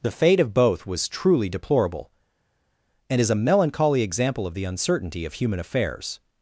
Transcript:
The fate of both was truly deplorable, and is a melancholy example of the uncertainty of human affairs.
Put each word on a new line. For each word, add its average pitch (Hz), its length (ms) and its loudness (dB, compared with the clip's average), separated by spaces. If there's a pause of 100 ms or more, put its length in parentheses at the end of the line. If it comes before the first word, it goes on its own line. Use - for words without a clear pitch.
The 113 80 -2
fate 180 280 4
of 131 120 0
both 113 360 2
was 90 200 -4
truly 147 400 2
deplorable, 90 600 -2 (960)
and 127 140 2
is 110 80 2
a 110 60 2
melancholy 147 680 2
example 110 460 -2
of 85 80 -8
the 95 100 -4
uncertainty 92 580 -4
of 78 120 -8
human 107 240 -2
affairs. 85 600 -6 (220)